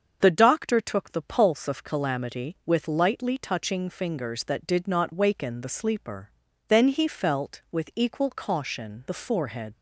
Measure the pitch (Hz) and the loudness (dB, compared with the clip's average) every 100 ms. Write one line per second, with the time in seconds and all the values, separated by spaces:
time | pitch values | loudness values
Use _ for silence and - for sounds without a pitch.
0 | _ _ 190 160 226 311 - 233 - 202 | _ _ 4 8 6 6 0 -2 0 -4
1 | - 165 - - 202 147 - 135 - 151 | -4 -10 -4 4 4 4 -6 -8 -4 -2
2 | 139 127 123 127 127 - - 170 - 156 | 0 -2 -4 -6 -8 -8 0 0 2 2
3 | 180 - 247 262 - 180 - 185 185 - | 2 2 -4 -4 -4 -4 -2 -4 -4 -4
4 | 180 151 120 117 - 139 - 180 185 175 | -4 -4 -6 -6 -4 -6 0 0 2 0
5 | 175 170 202 202 127 120 127 - 220 220 | 0 0 0 0 -6 -6 -8 -4 -4 -4
6 | - 98 98 _ _ _ _ 220 262 269 | -6 -12 -12 _ _ _ _ 4 6 2
7 | 311 - 175 139 143 - _ 165 156 - | -2 0 0 0 -4 -12 _ -6 -6 -2
8 | 240 - 277 - - 165 - - 110 107 | -4 0 -4 -4 -4 -4 -4 -8 -10 -10
9 | 135 180 - 214 131 113 110 - | -10 -10 -2 -2 -2 -6 -10 -12